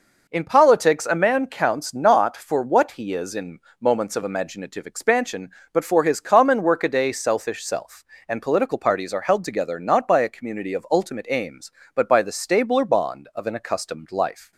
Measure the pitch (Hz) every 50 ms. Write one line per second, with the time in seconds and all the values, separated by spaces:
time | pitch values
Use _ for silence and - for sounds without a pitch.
0 | _ _ _ _ _ _ - 170 156 - - 269 311 285 240 - - 160 156 151
1 | - - 170 165 185 220 254 269 269 262 - - 170 123 110 139 - - - 123
2 | 156 214 233 123 101 117 - - - - 156 135 127 127 160 226 - - - -
3 | 113 98 95 87 87 95 107 107 92 87 82 - _ _ _ _ 117 123 120 113
4 | 107 98 - 120 98 98 95 95 95 85 - 101 92 80 - 101 - 87 _ -
5 | - - 233 247 - - - 92 92 90 - - - _ _ 165 165 - 185 165
6 | 151 160 139 - _ - 202 226 262 269 262 226 170 165 165 160 - 151 123 131
7 | 131 135 120 - - 117 110 110 - 120 104 - - - 101 - - _ - -
8 | _ _ - - _ - 117 113 - 131 147 190 262 - 147 123 - 120 101 95
9 | 92 90 98 95 - - 190 214 180 143 110 107 87 78 85 85 87 107 160 190
10 | - - 180 143 120 113 - - - 117 107 104 98 92 95 92 - - 151 175
11 | - - 135 110 - - 135 127 104 80 67 65 - - _ _ - _ _ 135
12 | 123 _ 127 113 101 101 - - - - 180 208 254 226 247 262 269 185 123 101
13 | 82 67 62 69 71 - _ 113 101 110 110 113 - - 98 - - - - 80
14 | 80 - 92 95 90 78 - - - _ _